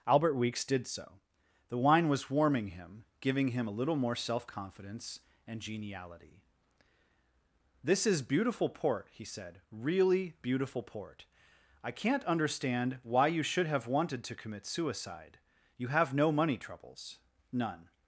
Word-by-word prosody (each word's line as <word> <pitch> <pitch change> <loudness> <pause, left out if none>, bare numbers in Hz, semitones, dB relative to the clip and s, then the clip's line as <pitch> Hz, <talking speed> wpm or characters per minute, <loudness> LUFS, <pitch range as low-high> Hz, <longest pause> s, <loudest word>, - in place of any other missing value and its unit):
Albert 150 +3 +6
Weeks 120 -2 0
did 135 -3 0
so. - - -8 0.5
The 120 - -4
wine 155 +5 +6
was 140 -1 0
warming 140 -7 +3
him, 95 +4 -16
giving 135 0 +1
him 125 -1 -2
a 110 - -5
little 130 +10 -1
more 120 -3 0
self 120 0 -3
confidence 100 +3 -11 0.3
and 115 0 -9
geniality." 100 -5 -11 1.4
This 190 +5 +4
is 180 -10 +3
beautiful 175 - +1
port," - - -2
he - - -15
said," 85 +3 -11
really 180 - +2
beautiful 130 0 -2
port. - - -14 0.6
I 120 - -5
can't 255 - 0
understand 140 -6 0
why 125 +4 +4
you 160 0 +1
should 180 +5 +1
have 140 -6 -2
wanted 140 -3 0
to 115 - -8
commit 105 -2 -11
suicide. 150 - -5 0.4
You 125 0 -6
have 155 -1 +3
no 150 +3 +5
money 150 -6 +2
troubles?"" - - -14 0.3
None." 95 -9 -4
130 Hz, 145 wpm, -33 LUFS, 115-155 Hz, 1.4 s, Albert